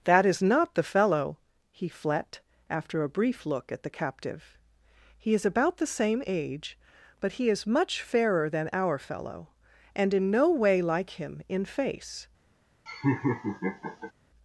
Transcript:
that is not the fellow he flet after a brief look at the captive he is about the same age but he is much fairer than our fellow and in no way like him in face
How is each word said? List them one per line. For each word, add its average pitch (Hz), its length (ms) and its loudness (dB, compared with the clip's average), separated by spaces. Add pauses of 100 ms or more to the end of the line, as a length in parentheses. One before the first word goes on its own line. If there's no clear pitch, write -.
that 185 200 8
is 190 160 2
not 254 320 4
the - 160 0
fellow 151 480 2 (340)
he - 160 -8
flet - 520 -4 (320)
after 160 320 -4
a 143 60 -4
brief 233 360 -2
look 139 260 -4
at - 120 -8
the 147 60 -8
captive - 680 -8 (580)
he 220 200 0
is 202 100 -2
about 254 320 2
the 320 80 -2
same 220 400 -2
age 147 520 -6 (420)
but 196 140 -2
he 247 160 0
is 196 160 0
much 277 360 0
fairer 196 480 2
than 156 220 -2
our 180 260 0
fellow - 520 -10 (440)
and 196 200 2
in 190 180 2
no 277 180 4
way 202 320 4
like 170 400 -2
him 143 280 -10
in 190 160 -2
face - 640 -6 (2250)